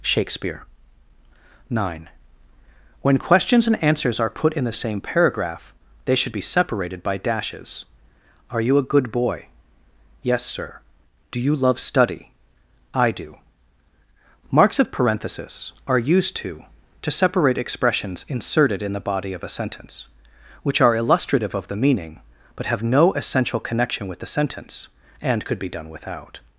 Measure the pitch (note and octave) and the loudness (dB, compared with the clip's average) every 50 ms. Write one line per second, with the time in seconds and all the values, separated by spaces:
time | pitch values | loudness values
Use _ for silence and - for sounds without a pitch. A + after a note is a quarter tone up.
0 | - - - A#2 G2+ - - - - F2+ D2+ - - - - _ _ _ _ _ | -2 0 0 0 0 -2 -4 -4 -4 -8 -8 -8 -16 -20 -20 _ _ _ _ _
1 | _ _ _ _ _ _ _ _ _ - _ _ - _ B2 A2+ G2+ F2+ E2 E2 | _ _ _ _ _ _ _ _ _ -20 _ _ -10 _ -4 -2 -2 -2 -4 -8
2 | E2 - - - - _ - _ - - _ - _ - - - - - _ - | -14 -18 -20 -20 -20 _ -20 _ -20 -20 _ -20 _ -20 -20 -20 -20 -20 _ -2
3 | - C#3 C3+ C3+ - - F3 F#3+ - - B3 A#3+ A3 A3+ A3 - - D3+ D#3 - | 2 2 2 2 4 4 4 4 4 4 4 4 4 4 0 2 2 0 2 2
4 | - B2+ A2+ - A#2 A2 - - - D#3 - D#3 B2+ A#2+ A2 - - A2+ G#2+ G2+ | 0 0 0 0 -2 -2 -2 0 -2 0 0 0 0 2 2 2 2 0 -2 -4
5 | - - - E3+ F3 C#3+ - A2+ F#2 E2+ E2 - - - _ _ _ _ - - | -6 -2 2 2 2 2 2 -2 -4 -4 -6 -10 -16 -20 _ _ _ _ -20 -8
6 | - - C3 B2+ - B2+ A2 G#2 - - - F3+ F3 - A#2+ G2+ F2+ F2 F#2 F2+ | 0 0 0 2 0 -2 -4 -2 0 2 2 2 0 0 -2 -4 -4 -4 -6 -6
7 | _ G2+ G2 F#2+ - B2 A2+ A2 - - - F2+ F2+ - - - - _ - _ | _ -4 -4 -2 -2 -2 -2 -2 -4 -6 -10 -8 -6 -4 -4 -4 -6 _ -20 _
8 | _ _ _ _ _ _ _ _ _ _ A#2+ A#2 A2+ B2 C3+ C#3+ C3+ C3+ - C#3+ | _ _ _ _ _ _ _ _ _ _ -2 0 2 4 4 4 4 4 2 2
9 | C3 A#2 - B2 B2 A2+ F2 D#2 - - _ - _ _ _ _ _ _ _ _ | 2 2 -2 0 0 0 -2 -4 -10 -18 _ -20 _ _ _ _ _ _ _ _
10 | _ _ _ _ - A#2+ B2 A#2+ - - - - E2+ D2+ - - _ _ _ _ | _ _ _ _ -2 0 0 0 0 -4 -6 -6 -8 -10 -12 -20 _ _ _ _
11 | _ _ _ _ _ _ - A#2+ A#2+ C#3 D#3 C#3 B2+ B2+ B2 - - - - C3+ | _ _ _ _ _ _ -6 -2 0 0 0 2 2 2 2 2 -2 0 4 2
12 | B2 A2+ E2+ - - _ _ _ _ _ _ _ _ _ _ _ _ _ - C3 | 2 2 0 -10 -12 _ _ _ _ _ _ _ _ _ _ _ _ _ 0 2
13 | B2 A#2+ G#2 - E2 D2+ D#2 - _ _ _ _ _ _ _ _ _ _ _ _ | 2 2 0 -4 -10 -12 -14 -20 _ _ _ _ _ _ _ _ _ _ _ _
14 | _ _ _ _ _ _ _ _ _ - - C#3+ F#3 G#3+ - - B3+ - - - | _ _ _ _ _ _ _ _ _ 0 4 4 4 4 4 0 0 0 0 0
15 | B2+ A#2 A2 G#2+ - - - - D#2 - - - - - - - _ - B2+ B2 | 0 0 0 -2 -4 -6 -6 -6 -8 -10 -10 -10 -10 -12 -16 -14 _ 0 0 0
16 | A#2 C3+ E3+ F#3+ F#3 - - - - F#2+ D#2+ D#2 - - - - _ _ _ _ | 2 4 2 2 2 0 -6 -6 -8 -8 -10 -10 -16 -20 -20 -20 _ _ _ _
17 | - D3+ C#3 - F#3 F3+ - F#3 D#3 C3+ B2 - A#2+ - - - C3+ A#2+ A2 - | -2 0 2 2 2 2 2 2 2 2 2 0 -2 -4 -4 0 0 0 0 0
18 | - G2 F#2 - - - C#3 A#2+ - - - D#3+ D3 A#2+ G#2 F2+ G#2 G2 G2+ G2+ | -4 -6 -6 -6 -6 -4 -4 -4 -2 0 2 4 4 2 2 -2 -2 -4 -4 -4
19 | - G#2 G2 F#2+ F#2+ G2 F#2 F2 - F2 - - A2 G2+ - - - - - - | -2 -2 -2 -2 -4 -6 -8 -6 -6 -6 -4 -4 -4 -6 -6 -10 -10 -10 -10 -10
20 | - - _ - _ - _ - - - - - _ D3 - - C3+ A#2+ A2+ A2+ | -10 -12 _ -20 _ -20 _ -20 -20 -20 -20 -6 _ -2 2 4 4 4 4 2
21 | A#2 A#2+ E3 F3+ - - - A#2+ G#2+ F#2+ - G2 F#2 - G2+ G2+ B2 C#3+ C3+ G2 | 4 2 2 2 2 0 0 0 0 0 -4 -6 -6 -4 -4 2 2 2 2 2
22 | E2 D#2+ D#2 - - - - _ - - _ - - - A#2+ G2+ A2 A#2 B2 C#3 | -2 -8 -14 -18 -20 -20 -20 _ -20 -20 _ -8 -4 -4 -4 -2 0 2 4 6
23 | E3 F#3 - D3 - - - C3+ B2 - - A2+ - - A#2+ A#2 A#2+ A#2 - - | 4 4 2 0 -2 0 2 2 2 2 -2 -4 -4 -2 0 0 0 0 -2 -8
24 | G#2 F#2+ F2 - - - - D3+ D3 C#3 - - E2+ - - - - - _ _ | -6 -8 -8 -6 -4 -2 0 0 0 -2 -4 -10 -8 -8 -8 -8 -8 -12 _ _
25 | _ - _ - - B2+ A#2+ A2 - - A2 F#2+ G#2 F2+ - E2 D#2 D#2+ D#2+ D#2 | _ -20 _ -6 -4 -2 -2 -2 -2 -4 -4 -4 -4 -8 -8 -8 -10 -10 -14 -12
26 | - G2 F2+ D2+ D2 - - - _ _ _ | -10 -10 -10 -10 -12 -16 -20 -20 _ _ _